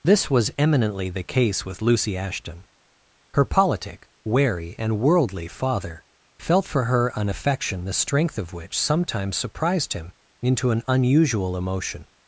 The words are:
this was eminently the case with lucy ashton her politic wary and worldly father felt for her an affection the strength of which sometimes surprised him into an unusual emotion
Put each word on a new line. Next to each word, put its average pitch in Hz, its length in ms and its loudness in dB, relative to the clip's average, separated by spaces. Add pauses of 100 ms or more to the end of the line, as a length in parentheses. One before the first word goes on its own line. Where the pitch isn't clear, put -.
this 190 280 4
was 120 260 4
eminently 110 540 2
the 92 180 -6
case 120 340 0
with 92 180 -8
lucy 110 360 2
ashton 90 480 -8 (720)
her 143 100 4
politic 120 640 -2 (160)
wary 107 540 0
and 110 200 -2
worldly 110 480 2
father 92 560 -6 (360)
felt 185 260 2
for 127 200 -2
her 120 300 2
an 104 140 0
affection 101 560 -2
the 95 80 -4
strength - 480 0
of 85 140 -8
which 85 260 -8
sometimes 110 560 0
surprised - 560 -2
him 82 220 -8 (280)
into 123 300 2
an 113 160 0
unusual 127 720 2
emotion 92 480 -4 (240)